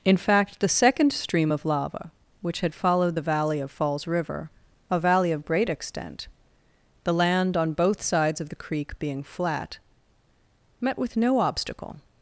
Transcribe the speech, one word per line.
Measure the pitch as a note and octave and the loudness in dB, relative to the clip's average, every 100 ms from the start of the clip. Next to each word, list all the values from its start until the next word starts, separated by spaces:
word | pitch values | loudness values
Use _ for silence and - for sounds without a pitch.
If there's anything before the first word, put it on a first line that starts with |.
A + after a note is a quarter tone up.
In | - F#3+ | 4 2
fact, | - G3+ G3 - | 4 2 2 -2
the | G3 | -2
second | - B3 C4 C#4+ | 4 4 4 2
stream | - - E3+ D#3 | 0 -2 0 2
of | D3+ D#3 | 0 0
lava, | D3 C#3+ - E3 _ _ _ | -2 -2 -8 -14 _ _ _
which | F3 - | -8 -4
had | F3 | -4
followed | - F3+ F3+ F3 E3 | 0 2 4 2 0
the | |
valley | D3+ D3+ D3+ D3+ | -2 0 0 -2
of | C3+ | -4
Falls | - D3+ D3 - | -2 -2 -2 -2
River, | E3+ D#3+ D3+ D3+ - _ _ _ | -2 -2 -8 -10 -18 _ _ _
a | F3 | 0
valley | F3+ F#3 F3+ | 4 4 2
of | D#3 - | -2 0
great | E3 - | 0 0
extent, | C#3 - - E2 C2 - - _ _ _ _ _ _ | -4 -8 -10 -10 -12 -16 -20 _ _ _ _ _ _
the | - | -2
land | E3+ F3 F#3 F#3 F3 | 2 2 2 2 0
on | D#3+ | 0
both | D#3 F3+ G#3 | 2 2 2
sides | - E3+ D#3 D#3 | 0 2 2 0
of | D3+ | -8
the | - | -10
creek | - D#3 C#3+ - | -6 -6 -4 -6
being | D3 C#3 | -6 -6
flat, | C#3 - F3 C#3+ - - _ _ _ _ _ _ _ _ _ _ | -10 -6 -4 -4 -8 -16 _ _ _ _ _ _ _ _ _ _
met | B3 - | -4 -2
with | B3 A3 | -2 0
no | A#3 C4 | 2 2
obstacle. | E3 - - - - D3 _ _ | 2 -2 -8 -10 -12 -14 _ _